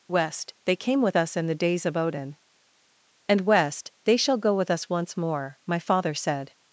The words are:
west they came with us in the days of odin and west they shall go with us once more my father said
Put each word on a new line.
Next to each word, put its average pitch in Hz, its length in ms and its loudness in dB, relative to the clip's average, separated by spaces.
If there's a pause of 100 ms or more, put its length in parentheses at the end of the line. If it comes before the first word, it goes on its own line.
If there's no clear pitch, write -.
west 165 460 -2 (120)
they 185 100 2
came 262 260 0
with 196 160 2
us 165 220 2
in 165 100 -2
the 160 80 0
days 175 300 0
of 160 120 -2
odin 156 400 -4 (880)
and 202 140 4
west 180 500 2 (140)
they 226 120 4
shall 262 200 0
go 208 180 2
with 190 160 0
us 165 180 -2
once 175 260 -4
more 147 520 -4
my 170 120 0
father 180 340 0
said 143 400 -4 (200)